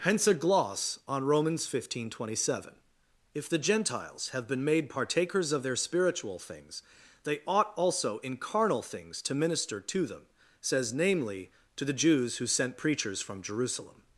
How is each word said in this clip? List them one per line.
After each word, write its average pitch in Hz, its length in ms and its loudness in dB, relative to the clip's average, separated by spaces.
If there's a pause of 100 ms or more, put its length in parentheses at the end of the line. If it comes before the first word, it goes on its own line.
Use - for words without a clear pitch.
Hence 196 220 4
a 208 80 8
gloss 156 640 2 (100)
on 135 180 -2
Romans 151 420 2
fifteen 117 420 -4
twenty 110 320 -4
seven, 113 320 -2 (640)
"If 147 120 -6
the 165 120 0
Gentiles 135 720 -2
have 123 180 -4
been 131 160 -2
made 151 260 2
partakers 165 640 0
of 147 100 0
their 127 140 -2
spiritual 165 640 0
things, 76 420 -14 (440)
they 147 200 -2
ought 208 300 4
also 160 440 2
in 131 180 -6
carnal 196 440 2
things 85 420 -10
to 131 120 -2
minister 147 460 0
to 185 260 0
them," 82 200 -12 (340)
says, 131 320 0
"namely, 135 580 0 (240)
to - 80 -4
the 143 100 0
Jews 127 440 4
who 123 100 -2
sent 123 300 0
preachers 123 440 0
from 98 220 -10
Jerusalem." 113 600 -4 (160)